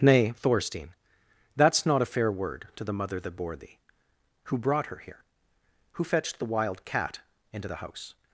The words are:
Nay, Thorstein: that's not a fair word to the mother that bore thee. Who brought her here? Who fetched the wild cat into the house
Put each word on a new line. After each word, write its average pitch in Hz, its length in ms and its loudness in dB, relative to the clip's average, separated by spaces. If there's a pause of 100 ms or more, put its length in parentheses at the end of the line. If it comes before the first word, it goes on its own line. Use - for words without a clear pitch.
Nay, 123 300 6
Thorstein: 101 600 -2 (640)
that's 151 280 6
not 139 160 4
a 120 40 4
fair 113 260 0
word 90 460 -6
to 107 80 -8
the 101 80 -4
mother 98 260 -4
that 90 180 -8
bore 85 200 -6
thee. - 240 -20 (640)
Who 131 140 -2
brought 139 300 0
her - 100 -12
here? - 260 -18 (720)
Who 175 100 -2
fetched - 340 0
the 131 80 -4
wild 110 400 -2
cat 98 340 -4 (320)
into 101 160 -8
the 87 120 -6
house - 380 -12 (180)